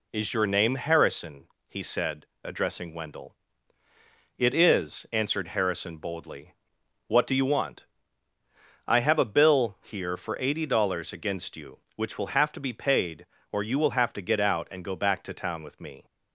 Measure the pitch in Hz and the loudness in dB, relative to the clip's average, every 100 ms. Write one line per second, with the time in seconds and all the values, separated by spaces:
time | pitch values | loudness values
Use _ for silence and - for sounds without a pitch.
0 | _ 110 107 113 104 98 113 131 143 160 | _ -4 -2 2 4 4 2 0 2 4
1 | 107 - 82 71 - _ _ 101 92 - | 4 2 -10 -14 -20 _ _ -8 -6 -2
2 | 82 76 _ _ 87 87 95 - 87 80 | -2 -4 _ _ -12 -4 -4 -4 -10 -8
3 | 78 71 67 _ _ _ _ _ _ _ | -10 -12 -16 _ _ _ _ _ _ _
4 | _ _ _ - 123 147 175 117 78 - | _ _ _ 0 0 4 6 4 2 -10
5 | - 110 107 101 90 101 92 87 87 80 | -4 -2 0 -2 -2 0 0 -2 -6 -8
6 | 85 82 78 71 73 _ _ _ _ _ | -8 -8 -10 -14 -14 _ _ _ _ _
7 | _ 113 120 135 135 143 76 - _ _ | _ 4 4 0 2 0 -2 -8 _ _
8 | _ _ _ _ _ _ _ _ - 120 | _ _ _ _ _ _ _ _ 0 2
9 | 131 156 117 123 156 143 113 - - 101 | 4 2 2 6 6 6 2 -4 -10 -6
10 | 90 90 - 104 131 151 151 117 101 87 | -4 -4 -6 -4 -2 -4 0 2 2 0
11 | 80 82 104 95 - 80 71 65 _ - | -6 -6 -4 -4 -6 -12 -14 -16 _ -6
12 | 110 - 98 135 151 156 135 117 143 131 | -6 -4 -2 0 0 -2 -8 -4 2 2
13 | 87 80 - _ _ 104 107 135 151 120 | 0 -8 -18 _ _ -4 -2 0 2 2
14 | 120 - 92 107 101 87 80 92 90 90 | 0 -2 -2 2 2 0 -4 -8 -6 -2
15 | 101 95 - 90 92 82 76 - 78 69 | 0 -2 -6 -6 -6 -6 -10 -12 -14 -14
16 | _ _ _ | _ _ _